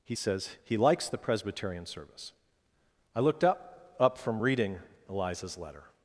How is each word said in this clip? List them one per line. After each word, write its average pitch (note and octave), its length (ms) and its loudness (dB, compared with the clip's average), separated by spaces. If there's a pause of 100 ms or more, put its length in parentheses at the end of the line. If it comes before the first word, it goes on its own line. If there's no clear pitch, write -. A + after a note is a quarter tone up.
He A#2+ 120 -6
says F#2+ 500 -2
he A2+ 140 0
likes C#3+ 320 4
the - 80 -4
Presbyterian F#2 680 -4
service. - 480 -14 (840)
I A#2 40 0
looked D3 240 2
up - 560 0
up B2+ 180 6
from A2 240 -2
reading A2 400 0 (280)
Eliza's F#2 500 -4
letter. D2 280 -12 (180)